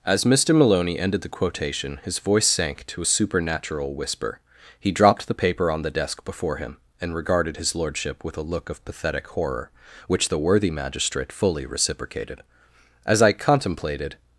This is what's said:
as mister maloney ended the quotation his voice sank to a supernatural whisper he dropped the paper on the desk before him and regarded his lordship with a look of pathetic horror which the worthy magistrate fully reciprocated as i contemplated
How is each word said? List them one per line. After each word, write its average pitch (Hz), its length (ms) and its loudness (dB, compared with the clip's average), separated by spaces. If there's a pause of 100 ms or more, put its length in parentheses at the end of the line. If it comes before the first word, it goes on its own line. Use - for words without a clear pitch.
as 95 220 2
mister 131 260 6
maloney 98 460 6
ended 95 240 0
the 85 80 -10
quotation 71 720 -4
his 92 140 -6
voice 104 300 2
sank - 400 -2
to - 160 -8
a 82 40 -2
supernatural 80 880 -2
whisper 69 460 -6 (400)
he 98 140 0
dropped 101 340 4
the - 80 -2
paper 90 340 0
on 80 140 -2
the 78 80 -4
desk 73 320 -6
before 85 320 -6
him - 220 -10 (240)
and 87 120 -6
regarded 82 440 0
his - 180 -4
lordship 73 500 -4
with 80 140 -8
a 78 60 -6
look 80 260 -6
of - 160 -10
pathetic - 420 -6
horror 69 440 -4 (360)
which 90 200 0
the 82 120 -2
worthy 92 320 4
magistrate 69 600 -4
fully 80 340 0
reciprocated - 760 -6 (640)
as 107 160 4
i 107 100 8
contemplated 85 840 0 (220)